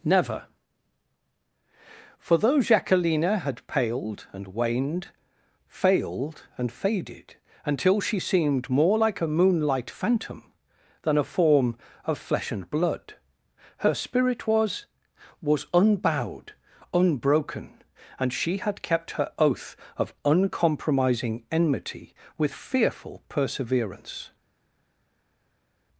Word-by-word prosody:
Never! - - +2 1.7
for 170 -1 +2
though 260 +7 +4
Jacquelina 185 - +3
had 140 -6 -5
paled 115 -5 -2
and 95 0 -9
waned, 125 - -2 0.6
failed 160 -5 0
and 125 -2 -2
faded, 195 - -4 0.3
until 185 +8 +3
she 205 0 -1
seemed 150 -9 +1
more 155 +11 +4
like 220 -3 +1
a 155 -2 -1
moonlight 155 -8 +2
phantom 235 -2 -3 0.5
than 150 -1 +2
a 145 - +4
form 145 -9 +3 0.3
of - - -1
flesh - - -2
and 90 -3 -6
blood 175 - -2 0.6
her - - +3
spirit 250 -2 -1
was 220 - +1 0.5
was 150 -2 0
unbowed, 210 - +2 0.4
unbroken, 155 -4 +1 0.4
and 130 -1 0
she 175 +7 -1
had 205 -1 -4
kept 165 0 -1
her - - -2
oath 150 -5 +1 0.2
of - - -3
uncompromising 135 -8 +1
enmity 160 -4 -1 0.2
with 150 -2 0
fearful 260 -3 -2
perseverance. 130 - -3
155 Hz, 100 wpm, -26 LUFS, 135-190 Hz, 1.7 s, though